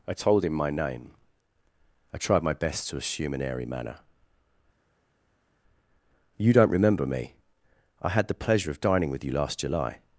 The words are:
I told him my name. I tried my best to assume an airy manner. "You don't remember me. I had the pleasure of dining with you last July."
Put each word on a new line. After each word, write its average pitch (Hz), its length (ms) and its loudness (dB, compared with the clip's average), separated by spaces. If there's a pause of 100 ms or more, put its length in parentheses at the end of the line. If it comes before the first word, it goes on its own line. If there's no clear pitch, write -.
I 92 60 -6
told 104 300 4
him 80 100 -2
my 73 180 -2
name. 65 400 -6 (1000)
I - 40 -10
tried 92 260 2
my 80 100 0
best 76 360 -4
to 73 80 -8
assume 69 380 -6
an 67 60 -6
airy 64 260 -6
manner. 60 320 -8 (2250)
"You 110 160 4
don't 113 180 8
remember 92 340 2
me. 64 300 -6 (640)
I 90 100 -2
had 104 180 0
the - 140 -4
pleasure 98 280 0
of 71 80 -8
dining 92 320 2
with 67 140 -6
you 65 80 -4
last 71 260 -2
July." 69 400 -4 (200)